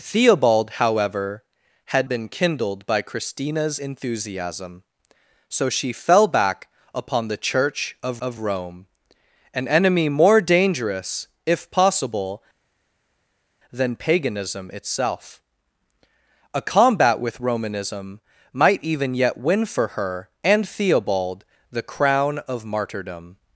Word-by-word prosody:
Theobald, 130 - +4
however, 105 -3 -1 0.4
had 135 0 +1
been 115 -3 -4
kindled 135 - -2
by 105 -2 +1
Christina's 150 +7 -4
enthusiasm, 95 - -7 0.7
so 130 - -1
she 130 -1 -1
fell 190 - +6
back 95 - 0 0.2
upon 115 -2 -3
the 105 - -3
Church 130 +6 -1
of 125 -1 -6
of 125 -2 -6
Rome, 90 -3 -6 0.7
an 130 0 -3
enemy 170 0 +4
more 175 +10 +7
dangerous, 170 - +1 0.2
if 170 0 0
possible, 130 - +1 1.3
than 125 -1 -2
paganism 100 - -2
itself. - - -4 1.1
A - - -2
combat 195 - +5
with 120 +1 -5
Romanism 105 -4 -5 0.3
might 155 +9 +4
even 140 -5 -2
yet 125 -1 +1
win 185 - +1
for - - -1
her 90 -1 -6
and 205 +2 +4
Theobald 95 - -1 0.3
the 120 -1 -3
crown 140 +2 +1
of 125 -5 -8
martyrdom. 95 -4 -7
120 Hz, 110 wpm, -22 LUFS, 100-155 Hz, 1.3 s, more